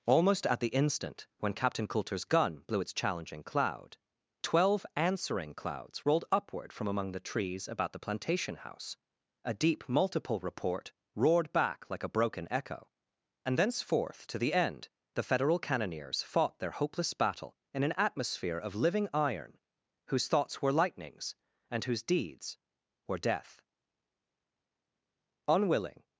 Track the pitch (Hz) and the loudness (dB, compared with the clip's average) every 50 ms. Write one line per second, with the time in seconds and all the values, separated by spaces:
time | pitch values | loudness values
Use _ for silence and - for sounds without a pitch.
0 | _ - 127 156 175 190 202 - - - 123 110 120 - - 135 147 151 - - | _ 6 4 6 6 4 2 2 2 0 0 0 0 0 2 2 2 2 0 -2
1 | - 76 - - - _ _ _ - 104 101 - 127 127 - - 110 - - 113 | -6 -8 -8 -12 -20 _ _ _ -2 -2 0 0 0 0 0 -2 -4 0 0 -2
2 | 98 - 101 90 - _ - 165 143 95 80 71 - - 110 101 90 - - - | 0 0 -4 -4 0 _ 2 2 2 2 -2 -8 -6 -2 -2 -2 -2 -2 -4 -2
3 | - 107 90 85 82 - 80 76 - - - 143 135 101 67 52 50 - - _ | 0 0 -2 -2 -6 -10 -12 -12 -12 -2 0 0 0 0 -2 -6 -14 -18 -20 _
4 | _ _ _ _ _ _ _ _ - - - 165 180 196 208 196 - - _ 147 | _ _ _ _ _ _ _ _ -4 2 4 4 4 4 2 0 -4 -6 _ 0
5 | 160 180 190 185 - - 120 95 80 76 73 - - 87 73 65 58 - - - | 0 0 0 -2 -2 -2 -2 -2 -2 -6 -10 -6 -4 -4 -4 -4 -10 -12 -16 -2
6 | - 143 147 165 - _ - 202 - - - 82 60 - - - 110 101 101 101 | 2 2 2 2 2 _ 0 0 0 -4 -8 -8 -8 -8 -6 -4 -2 0 0 0
7 | 98 95 92 92 _ - - 120 101 92 90 95 - - 113 - 92 - - - | -2 -2 -6 -8 _ -4 -2 -2 -2 0 -4 -6 -6 -6 -2 -2 -2 -2 -4 -6
8 | - - 104 107 - - 175 185 - - 82 - - 52 50 - - - - _ | -4 -4 -4 -4 -2 -2 -2 -2 -2 -6 -8 -10 -12 -16 -14 -12 -12 -14 -14 _
9 | _ _ _ _ _ _ _ _ _ - 107 - 151 170 160 - - - 123 139 | _ _ _ _ _ _ _ _ _ -6 -2 2 2 2 2 0 -4 2 2 2
10 | 185 185 - 160 - - 117 92 87 90 - - - 92 90 92 - - _ _ | 2 2 0 -4 -2 -2 -2 -2 -2 -6 -6 -2 -2 -2 -2 -2 -4 -12 _ _
11 | _ _ _ 104 120 156 170 170 160 147 - 170 135 101 76 - - - 98 87 | _ _ _ 2 4 6 6 4 2 2 2 2 2 2 -2 -8 -8 -8 -6 -6
12 | - 92 - 110 117 113 - - 85 - 120 135 - - - - - _ _ _ | -4 0 2 2 2 2 0 -6 -6 -2 -4 -4 -2 -4 -10 -10 -10 _ _ _
13 | _ _ _ _ _ _ _ _ _ 131 127 131 185 233 247 - - - 175 123 | _ _ _ _ _ _ _ _ _ 0 2 2 2 2 0 -4 -2 0 2 2
14 | 82 - - - - - - 107 113 143 151 180 170 110 76 62 - - _ _ | 2 -2 -6 -14 -12 -8 -4 -2 0 2 2 2 2 0 -2 -6 -16 -20 _ _
15 | _ _ _ - 117 - 131 120 131 147 170 175 - - 139 120 110 95 82 78 | _ _ _ -4 0 0 0 2 4 2 2 0 0 0 0 0 0 -2 -2 -6
16 | 71 67 - - - - - 165 156 120 _ _ 92 85 - - 143 151 - - | -6 -6 -6 -6 -6 0 2 2 2 2 _ _ -6 -4 0 -2 -2 -2 0 -4
17 | 170 - - - 120 104 92 - - 64 _ _ _ _ - 135 135 151 165 - | -4 -4 0 0 0 0 0 -4 -10 -14 _ _ _ _ -2 0 0 0 2 2
18 | 208 - _ 147 127 - - - - 87 82 85 90 107 92 104 131 170 175 208 | 0 0 _ -2 -4 -4 -4 -2 -2 -2 -2 -2 -4 -4 -2 2 2 2 2 2
19 | 208 - - 151 151 139 107 82 62 57 - _ _ _ _ _ _ _ _ _ | -2 0 0 0 0 0 0 -4 -8 -12 -18 _ _ _ _ _ _ _ _ _
20 | _ - 139 127 - - - 147 139 - - - - 135 139 156 175 185 - - | _ 0 0 0 2 4 2 2 2 0 -4 0 0 2 4 4 2 2 -2 -8
21 | 82 71 - - - - - _ _ _ _ _ _ _ 123 117 - 127 120 110 | -12 -12 -10 -10 -12 -12 -12 _ _ _ _ _ _ _ -4 -4 0 0 -2 -2
22 | - - 180 165 107 80 67 58 - - - _ _ _ _ _ _ _ _ _ | 0 0 0 0 0 -4 -8 -12 -12 -14 -14 _ _ _ _ _ _ _ _ _
23 | _ - 95 87 - 117 104 76 - - - - _ _ _ _ _ _ _ _ | _ -6 -4 0 2 0 0 0 -4 -14 -20 -20 _ _ _ _ _ _ _ _
24 | _ _ _ _ _ _ _ _ _ _ _ _ _ _ _ _ _ _ _ _ | _ _ _ _ _ _ _ _ _ _ _ _ _ _ _ _ _ _ _ _
25 | _ _ _ _ _ _ _ _ _ - 156 190 214 185 151 113 92 73 - - | _ _ _ _ _ _ _ _ _ 4 4 4 6 4 2 2 0 -2 -8 -14
26 | _ _ _ | _ _ _